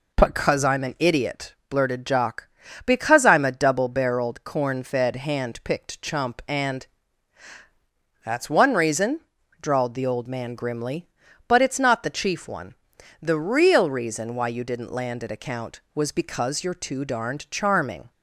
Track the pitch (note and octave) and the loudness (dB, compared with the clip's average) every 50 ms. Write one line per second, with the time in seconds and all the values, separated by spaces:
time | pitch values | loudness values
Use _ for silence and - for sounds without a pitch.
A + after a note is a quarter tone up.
0 | _ _ _ - - - - - - - D3 C#3 C3+ C3+ C3+ C3+ C3+ B2+ - _ | _ _ _ 4 4 4 4 -2 0 0 2 2 2 0 0 0 -4 -6 -4 _
1 | D3+ F3 E3+ C#3+ A#2 F#2+ - - - - _ _ _ _ C#3 C#3 C3+ B2+ C3 B2+ | 2 2 2 2 -2 -2 -6 -10 -16 -18 _ _ _ _ 0 0 0 0 -2 -6
2 | B2 - C#3 B2+ A#2+ A2+ - - - _ _ _ _ - - - - - B3+ B3 | -2 0 0 2 0 0 -4 -10 -18 _ _ _ _ -20 -20 -8 0 0 0 2
3 | - - D#4 D#4 B3+ A3+ F3 D#3 C#3 C3+ B2+ - D3 C3+ C3 C3 C3 B2 B2 C3+ | 6 6 6 6 8 6 6 6 4 0 0 2 2 2 4 2 -2 0 0 0
4 | C3 B2+ B2 B2 A#2+ A#2+ A#2 - _ - - D#3 C#3+ C3+ C3 B2+ B2+ - - C3 | 0 0 0 0 -2 -4 -6 -10 _ -8 -4 -2 -2 -2 -2 -4 -6 -4 0 0
5 | B2+ B2 A#2 B2+ C3+ D#3 D3 C#3 C3 A#2 A2+ - _ - E3 - _ - - _ | 0 0 0 -4 -6 -4 -4 -4 -4 -6 -8 -10 _ -4 -4 -4 _ -14 -14 _
6 | - - E3 D3 C3+ A#2+ A2+ - - - D3 C#3+ C#3 C#3 C3 C3 - _ _ _ | -10 -6 -4 -4 -4 -4 -6 -10 -8 -6 -4 -4 -2 -4 -6 -8 -10 _ _ _
7 | _ _ _ _ _ _ _ _ - - - - - _ _ _ _ _ _ _ | _ _ _ _ _ _ _ _ -20 -20 -20 -20 -20 _ _ _ _ _ _ _
8 | _ _ _ _ _ A2+ A#2 A#2+ - - D3 F3 A#3+ C#4 B3 F3+ D#3+ D#3 D3 D#3 | _ _ _ _ _ -6 -6 -6 -4 0 4 4 4 6 4 2 2 2 2 0
9 | G3 A3+ D4 E4 _ _ _ _ _ _ _ _ - D#3 C#3+ C3+ B2 B2 A#2 C3 | 0 0 -2 -6 _ _ _ _ _ _ _ _ -2 0 2 2 2 0 -2 -4
10 | C3 B2+ B2 A#2+ A#2+ B2 C3 B2+ B2 A#2+ A#2+ A2+ B2 A#2+ A#2+ A#2 A#2 B2 C#3 E3+ | -2 -2 -2 -2 -4 -6 -8 -8 -8 -8 -8 -6 -6 -6 -4 -4 -6 -6 -6 -8
11 | - _ _ _ _ _ _ _ _ _ A#3+ B3 C4 B3+ - - C4+ B3+ A#3 A3 | -10 _ _ _ _ _ _ _ _ _ 4 4 4 4 2 2 4 4 4 2
12 | - D3+ - - - G3 F3 D3+ - - A2 E2+ F2 F#2+ - _ _ _ _ - | 0 -6 -6 -2 -2 -2 -2 -4 -8 -12 -12 -12 -12 -14 -18 _ _ _ _ -20
13 | - - - _ - D#3 E3 D#3 D#3 F#3 B3 D4 E4+ F#4+ F4+ C4+ F#3+ D3 C3+ B2+ | -20 -20 -20 _ -2 0 0 0 0 0 2 4 6 8 8 6 4 4 0 -4
14 | A#2+ A#2 G#2+ - A2 A2+ A#2+ B2 A#2+ A#2+ A#2 A#2+ B2 A#2+ B2 A#2 A#2 - - B2 | -4 -6 -6 -6 -8 -6 -4 -4 -4 -4 -4 -6 -4 -4 -4 -6 -6 -6 -6 -6
15 | B2+ B2 A#2+ A#2+ A#2 A2 A2 - - - B2 A#2 A#2 - - - _ _ _ D3+ | -4 -4 -6 -8 -8 -10 -10 -10 -8 -8 -8 -8 -8 -10 -14 -20 _ _ _ -4
16 | D3+ C#3+ - - E3 - - - A#2+ B2+ D3 - - A#2 - _ - - C#3 C3 | -4 -2 -2 -4 -4 -4 -4 -4 -2 -2 -2 -4 -6 -6 -6 _ -8 -8 -6 -6
17 | C#3+ C3+ B2+ A2+ A2+ A#2+ C3+ D3 - _ - - G#3+ G3+ G3 F#3 D3 A#2+ F#2+ C#2+ | -4 -4 -4 -4 -4 -6 -6 -8 -10 _ -8 -2 0 2 2 2 0 -2 -6 -12
18 | - - _ _ | -14 -20 _ _